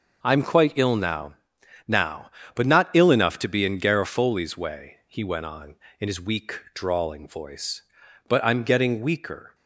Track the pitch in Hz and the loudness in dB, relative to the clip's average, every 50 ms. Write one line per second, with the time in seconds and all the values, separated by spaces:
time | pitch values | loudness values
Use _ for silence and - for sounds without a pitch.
0 | _ _ _ _ - 131 135 143 135 - - 170 160 147 - 143 131 127 120 107 | _ _ _ _ 0 2 2 2 2 4 4 4 4 4 2 0 0 2 0 0
1 | 92 85 82 76 73 73 - _ _ _ _ _ _ _ - - _ - 110 101 | -2 -2 -4 -6 -8 -12 -18 _ _ _ _ _ _ _ -20 -20 _ 0 2 2
2 | 87 78 76 76 - - _ - - - _ - 120 131 156 175 180 - - 170 | 2 0 -4 -12 -16 -20 _ -20 -20 -10 _ -2 2 4 4 4 4 4 4 6
3 | 175 180 143 113 95 85 - - - 95 92 104 98 95 98 92 87 104 104 104 | 6 6 6 6 4 2 2 -2 -6 -4 -2 0 0 0 -2 0 0 2 2 2
4 | 95 - - - 123 127 113 92 85 78 - - 85 78 76 71 69 - _ _ | 0 -2 -2 0 0 0 0 -2 -4 -6 -8 -8 -8 -8 -8 -10 -16 -20 _ _
5 | _ _ _ 113 107 92 87 82 80 78 76 78 76 73 76 _ _ - _ _ | _ _ _ -8 -6 -6 -6 -6 -6 -10 -12 -14 -16 -20 -20 _ _ -20 _ _
6 | 107 101 95 87 87 101 110 107 _ - - - - - _ - 98 92 90 87 | -8 -6 -6 -6 -4 -4 -4 -4 _ -10 -14 -14 -16 -16 _ -8 -4 -2 -2 -2
7 | 85 78 76 76 73 73 - 82 78 71 71 - - - - - _ _ _ _ | -2 -4 -8 -12 -16 -14 -12 -14 -12 -12 -12 -10 -10 -10 -10 -10 _ _ _ _
8 | - - - _ _ _ 120 - - 113 120 123 113 127 127 123 127 123 120 107 | -20 -20 -20 _ _ _ -2 0 2 0 0 0 0 0 2 2 2 0 -2 -2
9 | 113 151 170 143 - - 76 - - - _ _ _ | -2 -4 -4 -6 -8 -14 -14 -14 -14 -20 _ _ _